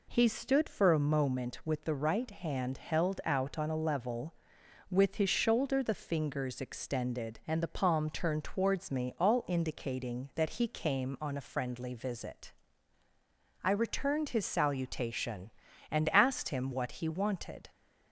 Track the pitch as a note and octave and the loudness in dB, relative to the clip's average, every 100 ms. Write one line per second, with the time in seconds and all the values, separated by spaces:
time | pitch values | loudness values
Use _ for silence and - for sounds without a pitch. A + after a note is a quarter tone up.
0 | - - A#3+ - - C#4 - - F#3+ D#3 | 0 4 4 2 2 2 2 4 6 6
1 | D3 D3+ C#3 B2+ B2 - D#3+ D#3 - C#3+ | 4 4 2 0 -4 -6 -4 -2 -2 0
2 | D3+ G3 B3+ F#3 E3+ C3+ B2+ C3 - D#3+ | 2 0 -2 -6 -4 -2 -2 -4 0 2
3 | F3+ F#3+ - C#3 C3 - D#3 D#3+ D#3 C#3+ | 2 -2 0 0 0 -2 -2 0 0 -2
4 | A#2+ A#2 D3 - _ - - - - F#3 | -2 -6 -6 -12 _ -20 -20 -20 0 4
5 | G3 - G3 - - A3+ C4+ C4+ A#3+ G#3 | 4 4 0 2 2 2 2 0 0 -4
6 | - D#3+ D3+ C#3 C3 - C3 - - C3 | -2 -2 0 -2 -4 -4 -8 -8 -4 -2
7 | B2 A#2+ A2+ A2+ - D#3+ D#3+ - F#3 D#3+ | 0 -2 -4 -8 -4 -2 -2 2 2 4
8 | D#3 - E3 D3+ - - F#3+ G3 - C3+ | 0 0 0 0 -2 0 2 0 -2 -2
9 | B2+ - F#3 A#3+ - E3+ D#3+ - C#3+ C3 | -2 2 2 4 2 0 0 -2 -4 -4
10 | B2+ A#2+ C3+ - D#3+ - A#3 - D#3+ C3+ | -4 -4 -4 -2 -2 0 -2 0 -2 0
11 | C3 C#3 D3 C#3 - D3+ B2+ A#2+ B2 A#2+ | -2 -4 -4 -4 -4 -4 -2 -4 -6 -4
12 | C3 A#2+ F2 - - - _ _ _ _ | -6 -4 -8 -10 -18 -20 _ _ _ _
13 | _ _ _ _ _ _ F#3 G3+ A3+ - | _ _ _ _ _ _ 0 0 0 0
14 | C#4 D4+ D4+ A#3 - - D3 C3+ B2+ - | 0 0 0 -2 -2 2 2 2 -2 -2
15 | A#2+ - B2+ G2+ G2 - - - - D3+ | -2 -2 -6 -6 -10 -16 -20 -20 -4 0
16 | D#3 F3+ B3+ - - C3+ C3 B2+ B2 - | 4 4 4 0 -4 -2 -2 -2 -4 -4
17 | D#3+ D#3+ G#3 G3 - - - _ _ _ | -4 -2 -2 -2 -6 -10 -14 _ _ _
18 | _ | _